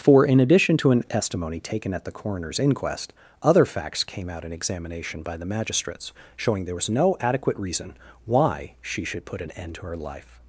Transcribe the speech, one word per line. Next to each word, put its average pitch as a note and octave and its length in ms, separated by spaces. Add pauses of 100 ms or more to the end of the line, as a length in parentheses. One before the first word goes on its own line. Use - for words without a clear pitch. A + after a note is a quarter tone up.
For, C3+ 240
in C3 140
addition D#3+ 380
to C#3+ 120
an A#2+ 140
testimony E2+ 560
taken G2+ 340
at E2+ 120
the - 60
Coroner's F2+ 480
inquest, B2 540 (300)
other D#3 220
facts - 380
came F2+ 280
out E2+ 120
in E2 80
examination E2+ 720
by E2 160
the E2+ 80
magistrates, - 680 (240)
showing G2 300
there F2 80
was F2 160
no D#3 300
adequate B2+ 380
reason F2 380 (300)
why A2 560
she - 220
should - 220
put - 180
an D#2 80
end E2+ 240
to - 80
her E2+ 160
life. C#2+ 400 (100)